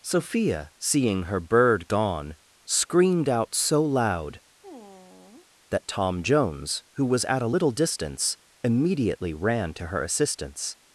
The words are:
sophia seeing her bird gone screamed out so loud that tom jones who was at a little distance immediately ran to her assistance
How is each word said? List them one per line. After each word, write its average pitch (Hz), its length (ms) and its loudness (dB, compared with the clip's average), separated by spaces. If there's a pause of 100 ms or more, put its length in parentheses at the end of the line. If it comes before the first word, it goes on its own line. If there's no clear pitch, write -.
sophia 165 760 -2
seeing 110 440 2
her 92 160 -2
bird 113 480 4
gone 87 480 -2 (300)
screamed 175 640 2
out 117 240 0
so 151 300 2
loud 110 560 -2 (1300)
that - 180 -2
tom 92 340 -2
jones 85 720 0
who 139 140 0
was 123 200 0
at 131 160 -2
a 117 120 0
little 165 200 2
distance 95 640 -2 (260)
immediately 120 720 0
ran 92 400 -2
to 85 140 -8
her 85 140 -2
assistance - 760 -4 (180)